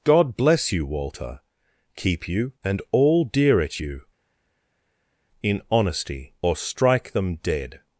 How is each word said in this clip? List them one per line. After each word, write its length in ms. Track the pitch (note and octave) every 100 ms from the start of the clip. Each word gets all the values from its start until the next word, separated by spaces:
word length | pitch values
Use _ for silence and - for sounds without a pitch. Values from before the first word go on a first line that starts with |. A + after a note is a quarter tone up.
God 320 | - D#3 D3
bless 360 | A2+ C#3 E3 -
you, 140 | F#2
Walter! 560 | C#2+ D2 C#2 - A#1+ B1 _ _ _ _ _
Keep 320 | - F#2+ E2+ -
you, 260 | F#2 B2+ _
and 180 | F#2+ G2 -
all 340 | B2 C#3+ E3
dear 360 | C#3+ C#3+ C#3+ G#2+
at 200 | D2+ -
you, 220 | D2+ C#2 _ _ _ _ _ _ _ _ _ _ _ _ _ _
in 200 | G#2 G2+ -
honesty, 600 | A2+ G2 - - C#2 C2+ _
or 140 | F2 D#2+
strike 560 | - - C3 B2+ -
them 240 | A2 F#2+ E2+
dead!" 440 | - D#2 B1+ - _